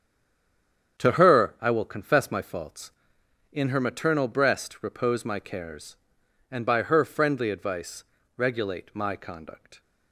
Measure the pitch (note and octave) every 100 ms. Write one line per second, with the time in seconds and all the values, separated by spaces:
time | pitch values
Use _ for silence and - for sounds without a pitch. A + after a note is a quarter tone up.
0 | _ _ _ _ _ _ _ _ _ _
1 | B2+ C3 F#3 C3+ G2+ - A#2 A2+ G2 G#2+
2 | - D3 - G#2 - F2+ D2+ - - _
3 | _ _ _ _ _ D3 C#3 C3+ B2 -
4 | D#3+ D3+ B2+ C3 C3+ G2+ - - G#2+ -
5 | B2 A#2+ A#2 G2+ - F#2+ E2 D2+ - -
6 | _ _ _ _ _ B2+ A#2 A#2 G2+ D#3+
7 | C#3 - D3+ C3+ A2+ F#2+ G2+ F2+ E2 -
8 | _ _ _ - B2+ A#2 G2+ F2+ - G#2
9 | G2+ F#2 - E2+ D#2+ - _ - _ _
10 | _